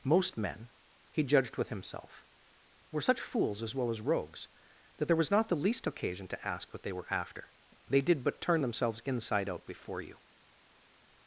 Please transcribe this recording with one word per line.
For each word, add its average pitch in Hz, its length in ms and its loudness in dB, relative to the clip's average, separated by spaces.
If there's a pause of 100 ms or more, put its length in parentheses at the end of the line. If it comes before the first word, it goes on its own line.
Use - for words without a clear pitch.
Most 170 340 4
men, 98 320 -4 (420)
he 156 120 0
judged 131 340 4
with 127 120 0
himself, - 560 -10 (680)
were 151 100 -2
such - 180 4
fools 113 420 0
as 113 140 -4
well 123 140 0
as 110 120 -2
rogues, 107 460 -2 (500)
that 151 100 0
there 165 80 6
was 160 160 2
not 214 180 4
the 175 60 4
least 170 300 0
occasion 95 440 -2
to - 180 -6
ask 92 260 -4
what 104 100 -10
they 101 100 -2
were 90 160 -6
after: - 420 -4 (360)
they 139 140 4
did 139 220 2
but 135 180 0
turn 165 220 2
themselves 117 440 0
inside 110 440 0
out 87 160 -6
before 92 360 -8
you! - 160 -12 (1080)